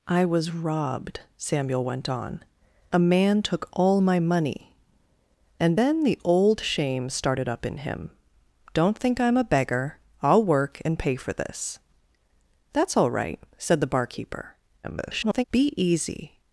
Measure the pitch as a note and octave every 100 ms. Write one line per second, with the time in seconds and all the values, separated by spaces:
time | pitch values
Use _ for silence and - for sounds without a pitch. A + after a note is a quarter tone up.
0 | - F3 F3+ E3 E3 E3 E3 D#3 C#3+ B2
1 | - - - _ - D3+ C3+ B2+ B2+ B2
2 | C3+ B2+ G#2 - _ _ _ _ _ F3+
3 | F3 F3+ G3 G#3 - F3 - - F#3 G3
4 | F#3+ F3+ E3+ F3 D3 - - _ _ _
5 | _ _ _ _ _ _ E3+ E3+ C4 D#4+
6 | D4 - F3+ F3+ G3+ A3 - - C#3 C3
7 | B2+ - C#3 C3 B2 A#2 - D3 C#3 -
8 | - _ _ _ _ _ - - F3 A3
9 | B3+ B3 A#3+ A#3+ A#3 C#3+ B2+ B2 C#3 -
10 | _ _ C#3+ F#3+ G#3 C#3 C#3 - D#3 D#3+
11 | D3+ B2+ - - - - - - _ _
12 | _ _ _ _ _ _ _ C#4+ F4+ A#3
13 | C3+ A2+ A2 - - _ - E3 C#3 C3+
14 | A#2+ - - - - _ _ _ - -
15 | - - G#3+ A3+ B3+ A#3+ C#4+ - F3+ E3
16 | - - - _ _